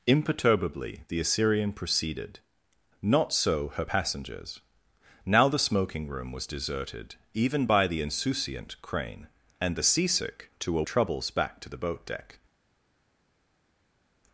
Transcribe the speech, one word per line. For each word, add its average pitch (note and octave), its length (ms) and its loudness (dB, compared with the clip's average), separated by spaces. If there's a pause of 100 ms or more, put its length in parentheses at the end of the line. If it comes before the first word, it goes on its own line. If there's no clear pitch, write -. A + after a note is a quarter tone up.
Imperturbably G#2 1000 2
the E2+ 100 0
Assyrian G#2 520 2
proceeded. - 680 -4 (640)
Not A2+ 280 4
so D2+ 440 0
her E2 100 -2
passengers: C2 760 -4 (640)
now A2+ 240 6
the C#3+ 100 0
smoking F2+ 480 0
room C2 240 -6
was B1+ 160 -8
deserted C2+ 680 -6 (180)
even B2+ 320 0
by G#2 200 6
the E2 160 -2
insouciant D2 800 -4
Crane, A1+ 460 -6 (320)
and F2 160 -2
the E2 80 -2
seasick - 680 0 (100)
to E2 180 0
a D#2 40 2
troubles D#2+ 480 0
back - 320 -4
to - 80 -14
the C#2 80 -10
boat E2+ 300 -6
deck. - 320 -10 (1900)